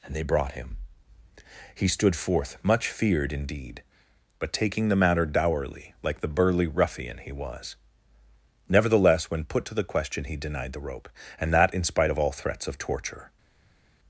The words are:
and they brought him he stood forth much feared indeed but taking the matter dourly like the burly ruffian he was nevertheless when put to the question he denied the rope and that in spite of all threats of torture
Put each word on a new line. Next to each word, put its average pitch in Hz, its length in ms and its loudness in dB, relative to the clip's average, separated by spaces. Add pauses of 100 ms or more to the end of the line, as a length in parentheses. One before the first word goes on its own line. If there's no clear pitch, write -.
and 73 120 -8
they 78 80 -2
brought 73 300 0
him 62 240 -10 (960)
he 95 120 0
stood 92 280 4
forth 82 480 -2
much 113 260 2
feared 78 440 0
indeed 71 500 -8 (560)
but - 140 -4
taking 110 360 -2
the 101 60 4
matter 87 300 4
dourly 76 760 -2
like 78 200 -4
the 87 60 -4
burly 90 400 2
ruffian 73 520 -2
he - 120 -12
was 69 440 -10 (920)
nevertheless 98 600 6
when 80 160 -4
put - 200 -4
to - 80 -10
the 107 100 -2
question 76 420 -4
he - 120 -8
denied 71 360 -6
the 73 60 -10
rope 65 300 -10 (300)
and 80 140 0
that 85 200 6
in 92 100 -2
spite 80 280 2
of 76 80 0
all 71 140 2
threats - 360 -6
of 69 100 -8
torture - 540 -8 (800)